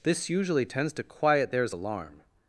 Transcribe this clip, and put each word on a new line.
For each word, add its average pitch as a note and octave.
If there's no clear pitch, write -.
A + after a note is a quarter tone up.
This E3+
usually F3
tends D3
to A#2
quiet D3
theirs B2
alarm. F2